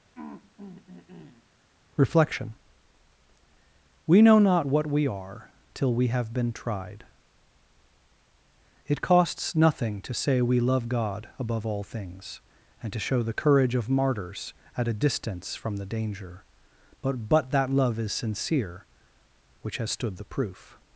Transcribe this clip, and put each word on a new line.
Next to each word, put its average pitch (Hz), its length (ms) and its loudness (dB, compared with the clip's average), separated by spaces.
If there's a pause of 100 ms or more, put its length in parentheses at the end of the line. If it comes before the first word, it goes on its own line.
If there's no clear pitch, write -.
(2000)
Reflection. 139 580 2 (1500)
We 180 140 8
know 220 200 10
not 180 260 4
what 147 240 0
we 147 200 2
are 101 440 -8 (220)
till 131 200 0
we 123 140 2
have 117 260 -2
been 120 200 0
tried. 101 500 -8 (1800)
It 147 140 -2
costs - 540 2
nothing 127 480 2
to - 120 -8
say 131 260 2
we 123 200 4
love 123 280 0
God 107 400 -4 (100)
above 113 260 -4
all 104 180 -4
things, 92 600 -10 (420)
and 110 100 -4
to 107 60 -4
show 120 240 0
the 110 100 -2
courage 135 420 4
of 117 140 -2
martyrs 127 640 -2 (240)
at 120 100 0
a 117 60 0
distance 104 600 -4
from 104 220 -6
the 98 80 -6
danger; 98 580 -6 (580)
but 127 280 -4
but 131 220 4
that 135 200 2
love 127 280 2
is 110 140 -4
sincere 107 720 -4 (760)
which - 160 -8
has 110 140 -4
stood 101 260 -4
the 92 80 -12
proof. - 540 -8 (160)